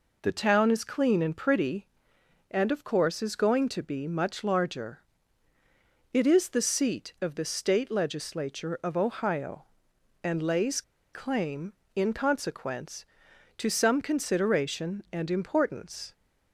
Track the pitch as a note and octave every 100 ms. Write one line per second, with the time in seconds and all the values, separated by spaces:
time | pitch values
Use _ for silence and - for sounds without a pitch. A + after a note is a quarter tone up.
0 | _ _ G3+ - A3 G3+ A3 A3+ - -
1 | C4+ F#3+ D#3+ D#3+ - C#4 C3+ F#3+ _ _
2 | _ _ _ _ _ F#3+ G#3 D4 - F#3+
3 | D#3+ - G#3+ - G#3 B3+ C4 - E3 C#3
4 | D3 E3 F#3 - G#3+ F#3 F3+ C3+ A2 B2
5 | _ _ _ _ _ _ _ _ _ _
6 | _ B3+ B3+ F4+ - A#3+ - - C4+ C3+
7 | - _ F3 D3 D#3+ - - G3 C4+ G#3+
8 | D#3+ D3+ - E3+ C#3 - E3 E3+ F3+ E3
9 | A3 - G#3+ D#3+ C#3 D3+ _ _ _ _
10 | _ _ F3 E3 D#3+ E3 A#3+ C#4 _ _
11 | _ - - B3+ D#3+ C#3 F3+ _ _ -
12 | G3 A3+ C#4 C#4 - - C3 B2 D3+ -
13 | - _ _ - _ - A3 - A3+ C4+
14 | - D4+ - F3+ G3+ F#3 C#3 - E3 G3+
15 | - E3+ E3 F3+ F#3 D#4 C#4+ A#2+ - -
16 | - _ _ _ _